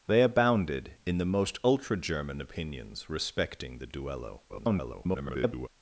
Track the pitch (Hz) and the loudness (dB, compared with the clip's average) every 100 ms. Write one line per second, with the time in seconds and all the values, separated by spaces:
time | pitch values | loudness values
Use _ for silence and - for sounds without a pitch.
0 | - 110 123 117 120 113 80 67 - - | 6 6 6 6 6 4 2 -2 -6 -8
1 | - 90 90 98 98 - 123 135 - 101 | -2 0 2 2 0 2 4 4 2 -4
2 | 80 78 71 69 67 - 78 67 53 53 | -2 -4 -4 -6 -8 -6 -6 -8 -12 -14
3 | - 78 - - 85 - 67 62 64 71 | -8 -6 -4 -2 -2 -4 -12 -10 -10 -8
4 | 69 65 57 50 _ - 117 95 64 50 | -6 -6 -10 -12 _ -4 0 0 0 -6
5 | 90 92 69 71 - 62 64 _ | -2 -2 -2 -2 -2 -2 -10 _